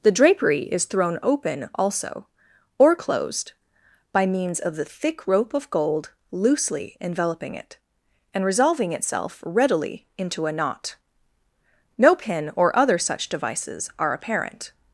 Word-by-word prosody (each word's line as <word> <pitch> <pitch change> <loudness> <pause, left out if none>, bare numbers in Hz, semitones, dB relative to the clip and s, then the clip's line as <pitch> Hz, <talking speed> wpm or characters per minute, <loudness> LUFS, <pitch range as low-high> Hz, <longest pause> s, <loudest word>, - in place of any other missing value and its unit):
The 215 - +8
drapery 285 - +5
is 175 - 0
thrown 175 -4 0
open 285 +2 -1
also, 200 +1 -2 0.5
or 295 +6 +8
closed, - - -3 0.6
by 195 -2 +3
means 185 -2 -2
of 170 -3 -4
the 145 - -4
thick 310 -5 -5
rope 200 +8 +2
of 285 0 -3
gold 155 0 -1 0.2
loosely 235 +11 0
enveloping 170 -2 -4
it, - - -14 0.6
and 195 -1 -1
resolving 265 - +2
itself - - -4
readily 265 +4 0
into 175 -4 -4
a 155 - -1
knot; 155 -1 -4 1.0
no 305 +9 +8
pin 160 - -5
or 175 +3 +3
other 250 -8 +5
such 175 - -1
devices - - -5
are - - +1
apparent. - - -5
190 Hz, 135 wpm, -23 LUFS, 170-265 Hz, 1.0 s, The